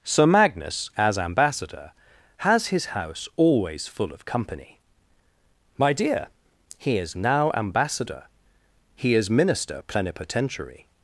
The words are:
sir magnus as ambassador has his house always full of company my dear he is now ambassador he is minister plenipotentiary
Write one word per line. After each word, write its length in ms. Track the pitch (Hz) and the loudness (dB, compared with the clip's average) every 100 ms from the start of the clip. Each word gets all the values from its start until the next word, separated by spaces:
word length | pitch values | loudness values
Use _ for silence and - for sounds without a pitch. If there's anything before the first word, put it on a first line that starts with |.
sir 220 | - - | 0 4
magnus 640 | 156 202 202 87 76 - - - | 6 6 4 2 -10 -10 -8 0
as 220 | 107 98 | 2 2
ambassador 720 | 85 90 147 139 - 71 73 _ _ _ _ _ | -2 2 2 0 -10 -12 -16 _ _ _ _ _
has 300 | 190 226 - | 2 2 2
his 200 | 180 - | -4 -2
house 400 | 104 82 - - | -6 -8 -10 -10
always 520 | - 165 131 90 78 - | 2 4 4 0 -6 -12
full 240 | - 101 | -6 -6
of 140 | - | -6
company 540 | - 123 104 71 65 _ _ _ _ _ _ _ _ _ _ - | -6 -4 -4 -10 -14 _ _ _ _ _ _ _ _ _ _ 0
my 160 | 143 | 2
dear 360 | 143 262 233 - _ _ _ _ - | 2 0 -2 -6 _ _ _ _ -6
he 180 | 143 107 | -2 0
is 180 | 85 | -2
now 360 | 90 113 143 151 | -2 0 2 2
ambassador 720 | - 104 104 147 - 117 69 - _ _ _ _ _ _ - | 0 -2 0 -2 -4 -6 -8 -16 _ _ _ _ _ _ -4
he 180 | 127 | 2
is 160 | 113 98 | 2 4
minister 520 | 117 185 135 - 69 - | 4 4 0 -4 -10 -4
plenipotentiary 960 | 104 92 - 78 117 135 - 67 64 _ _ | -2 -2 -6 -4 -2 -2 -6 -12 -14 _ _